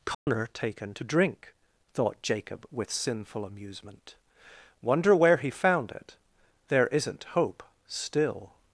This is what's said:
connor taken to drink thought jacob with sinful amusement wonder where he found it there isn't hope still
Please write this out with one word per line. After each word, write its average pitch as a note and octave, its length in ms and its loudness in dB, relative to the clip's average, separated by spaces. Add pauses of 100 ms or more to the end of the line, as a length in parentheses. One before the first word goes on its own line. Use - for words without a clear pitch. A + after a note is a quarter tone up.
connor A2+ 480 -4
taken G#2 420 -8
to - 100 -12
drink D3+ 500 0 (400)
thought A2+ 300 -2
jacob - 480 -4
with A#2 200 -6
sinful A2 540 -6
amusement G2+ 720 -16 (680)
wonder E3 320 4
where E3+ 240 8
he C3+ 120 -4
found E3+ 400 2
it - 240 -16 (540)
there C3 200 4
isn't A2+ 440 -4
hope C#3+ 300 0 (240)
still - 680 -4 (200)